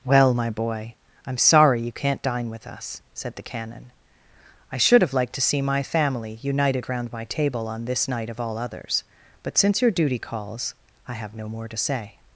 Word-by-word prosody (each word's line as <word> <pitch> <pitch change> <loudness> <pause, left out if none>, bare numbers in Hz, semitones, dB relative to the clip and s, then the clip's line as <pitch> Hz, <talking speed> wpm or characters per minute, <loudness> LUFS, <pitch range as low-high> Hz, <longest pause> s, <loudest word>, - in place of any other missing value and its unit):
"Well, 135 -1 +6
my 120 -1 -1
boy, 115 0 -5 0.3
I'm 130 -1 -5
sorry 140 -4 +8
you 120 - -5
can't 140 +4 -2
dine 125 -3 -2
with 115 0 -11
us," - - -10
said - - -7
the - - -11
Canon. 115 +2 -9 0.8
"I 135 - -5
should 240 - +7
have 135 - -1
liked 125 -2 0
to 135 - +2
see 145 - +2
my 140 0 0
family 130 -8 -1
united 140 -3 0
round 120 -2 -4
my 115 -1 -7
table 125 -5 -2
on 110 +1 -6
this 125 +1 0
night 115 -3 -4
of 115 - -12
all 115 -2 -4
others, 120 0 -3 0.4
but - - +2
since 200 +1 +5
your 245 -1 +4
duty 155 - +1
calls 110 0 -6 0.3
I 125 - -7
have 110 -2 -9
no 110 -1 -9
more 110 +1 -8
to 110 - -12
say." 115 -3 -2
120 Hz, 205 wpm, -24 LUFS, 115-135 Hz, 0.8 s, sorry